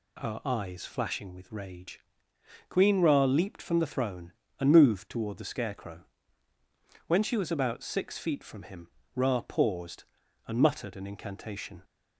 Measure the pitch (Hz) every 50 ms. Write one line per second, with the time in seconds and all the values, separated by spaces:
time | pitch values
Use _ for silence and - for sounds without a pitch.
0 | _ _ _ - - 117 107 117 - 135 127 113 101 92 90 90 - - - -
1 | 117 98 - - 107 92 90 90 92 _ 110 104 98 95 90 87 90 - - -
2 | _ _ _ _ _ _ _ _ _ _ - - _ _ - 185 196 208 202 190
3 | 175 160 147 143 139 131 131 151 185 202 _ - - - 170 170 165 139 - 143
4 | 120 104 92 90 87 87 _ _ _ _ _ _ 135 139 156 170 147 123 107 92
5 | - _ - 120 110 104 101 90 101 - - - 117 107 101 - - 90 82 85
6 | - _ _ _ _ _ _ _ _ _ _ _ _ _ _ _ _ _ _ -
7 | _ _ 165 196 214 - 247 220 180 - 165 143 135 120 113 - - - - 196
8 | 113 - - - - 170 147 - - - - 101 92 - 101 87 85 _ _ _
9 | _ _ _ 127 127 135 131 120 - - - - 143 110 92 87 87 85 - -
10 | - _ _ _ _ _ _ _ _ - 113 117 135 151 139 - - 101 - 98
11 | 95 101 101 - - 107 98 - - 110 101 98 - - 90 87 - _ _ _
12 | _ _ _